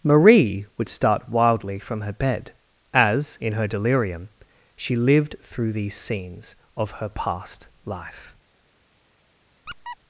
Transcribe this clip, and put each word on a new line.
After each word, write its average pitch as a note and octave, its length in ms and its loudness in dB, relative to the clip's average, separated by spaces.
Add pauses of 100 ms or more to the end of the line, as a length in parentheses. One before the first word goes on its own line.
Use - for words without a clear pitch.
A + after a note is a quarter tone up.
Marie D3 600 6 (120)
would A2 120 -4
start - 400 0
wildly A2+ 480 2
from A2 240 -8
her G#2 120 -6
bed, B2 400 -4 (400)
as, B2 480 2
in A2+ 120 -2
her A2 140 -2
delirium, G2+ 640 -2 (460)
she - 200 -4
lived C#3+ 460 2
through A2+ 320 -4
these G#2 220 -4
scenes F#2+ 600 -8 (220)
of G#2+ 140 -4
her G#2+ 180 -10
past - 580 -8 (160)
life. - 500 -12 (1800)